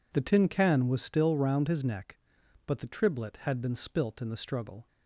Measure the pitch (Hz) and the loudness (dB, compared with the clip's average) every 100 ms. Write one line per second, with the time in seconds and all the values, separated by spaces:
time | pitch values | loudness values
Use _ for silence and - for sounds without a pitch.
0 | _ 147 - 202 190 - 190 139 123 127 | _ -4 2 4 4 4 4 4 2 0
1 | - 156 160 151 135 139 143 165 131 101 | -2 0 2 2 0 0 0 0 -2 -4
2 | - - _ _ _ _ - 143 123 - | -10 -20 _ _ _ _ -6 -6 -6 0
3 | 214 127 107 - - 131 123 120 - - | 0 0 -8 -6 -4 -4 -4 -6 -4 -4
4 | 120 - 117 110 - 127 104 95 - _ | -4 -4 -6 -6 -6 -8 -8 -14 -20 _